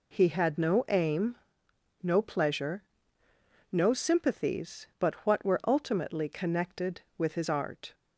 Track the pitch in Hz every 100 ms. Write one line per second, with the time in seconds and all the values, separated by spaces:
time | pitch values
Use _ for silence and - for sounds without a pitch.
0 | _ - 175 170 165 156 160 202 - 190
1 | 160 151 226 240 _ _ _ _ _ _
2 | 175 180 220 - 151 147 143 196 _ _
3 | _ _ _ _ _ _ _ 180 185 254
4 | - 339 294 - 143 - 165 - - _
5 | 170 - - 208 196 185 - 285 - 196
6 | - 165 151 - 175 170 175 - 185 175
7 | _ - 160 170 165 147 - - - _
8 | _